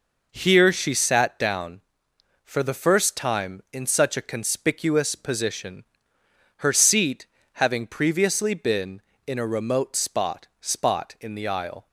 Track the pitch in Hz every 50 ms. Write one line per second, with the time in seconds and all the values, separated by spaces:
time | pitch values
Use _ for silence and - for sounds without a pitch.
0 | _ _ _ _ _ _ _ - - 180 190 180 185 190 180 - - 151 127 -
1 | - - 127 120 123 - _ _ 117 107 101 92 87 85 87 101 _ _ _ _
2 | _ _ _ _ _ _ _ _ _ _ - 143 139 131 131 - - 165 185 208
3 | 196 - - - - 127 113 104 95 95 92 98 _ _ - 131 131 - - -
4 | 151 135 - 131 - - - 117 110 - - - _ 165 151 - - 160 151 151
5 | 143 - - _ - - 127 110 113 104 - - - 95 92 101 - _ _ _
6 | _ _ _ _ _ _ _ _ _ _ _ _ - 143 131 - - 190 208 214
7 | 190 143 127 _ - _ _ _ _ _ _ - 135 123 123 117 117 - - -
8 | 151 160 156 170 196 196 - - 208 214 208 165 - 120 107 101 92 95 95 98
9 | _ _ _ _ _ - 131 123 117 113 110 107 107 113 127 135 131 _ - -
10 | - - _ 113 98 87 87 - - _ _ _ - - - - - 123 101 82
11 | - - - _ - 110 107 104 107 104 98 92 90 87 87 98 _ _